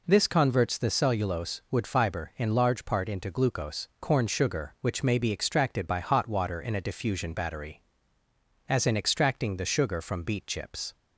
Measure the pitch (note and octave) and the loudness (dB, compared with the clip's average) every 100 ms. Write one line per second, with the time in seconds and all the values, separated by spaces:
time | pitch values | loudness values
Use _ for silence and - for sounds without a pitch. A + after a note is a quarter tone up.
0 | - G#3 - F3 C#3 B2 A#2+ - A2+ - | 6 4 6 4 6 4 2 2 0 2
1 | C#3 A#2 G2+ E2+ E2+ - _ B2+ - B2+ | 2 2 0 -2 -4 -8 _ -2 2 2
2 | A2 F2+ D#2 - A2+ A2+ B2 B2 - G#2 | 2 0 -8 -4 0 4 2 0 -2 -2
3 | F#2 G2 G2 F2+ B2+ - D2+ - - _ | -2 -4 -4 0 0 0 -8 -8 -12 _
4 | - D3 A2+ - C3 E2+ D2 _ B2+ - | 0 2 2 0 0 -2 -8 _ -4 0
5 | C3 A#2+ A2+ G2+ - D#3 C3 - E2+ F2+ | 0 2 0 0 0 0 0 -2 -2 -4
6 | - C3+ A#2 G2+ F2+ E2+ - G#2 G2+ - | 2 0 2 -2 -2 -4 -4 -4 -4 -4
7 | A#2 F#2+ E2 E2 E2 D#2 D2+ - _ _ | -4 -2 -4 -4 -6 -6 -10 -14 _ _
8 | _ _ _ _ _ _ - C3+ C3 G#2+ | _ _ _ _ _ _ -2 0 2 0
9 | - - C#3+ - G#2+ F#2 F#2 - C3 F2 | -2 2 0 2 -4 -2 -2 0 0 -2
10 | - F2+ E2+ G2+ - E2+ - - - _ | -4 -6 -2 -6 -4 -8 -8 -10 -12 _
11 | _ | _